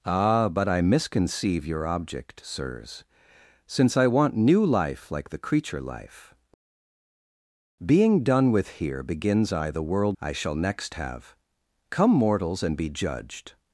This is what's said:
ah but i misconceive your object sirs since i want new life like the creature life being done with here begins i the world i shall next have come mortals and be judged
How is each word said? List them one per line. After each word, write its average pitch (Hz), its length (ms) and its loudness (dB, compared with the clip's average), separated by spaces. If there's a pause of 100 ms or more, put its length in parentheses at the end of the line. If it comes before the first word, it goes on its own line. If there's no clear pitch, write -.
ah 104 440 2
but 98 180 -2
i 90 140 2
misconceive 90 840 0
your 78 200 -4
object 80 600 -8
sirs 62 580 -10 (640)
since 127 300 2
i 131 100 4
want 127 280 2
new 151 300 4
life 87 460 -2
like 73 180 -8
the 80 80 -10
creature 151 440 -4
life 60 520 -14 (1500)
being 190 380 4
done 131 280 4
with 101 160 2
here 67 360 -6
begins 101 480 0
i 78 200 -2
the 80 100 -4
world 95 400 -2
i 76 120 -6
shall 76 220 -4
next 92 400 -4
have 62 400 -10 (560)
come 208 200 2
mortals 104 520 2
and 80 140 -2
be 80 120 -2
judged 69 680 -8 (180)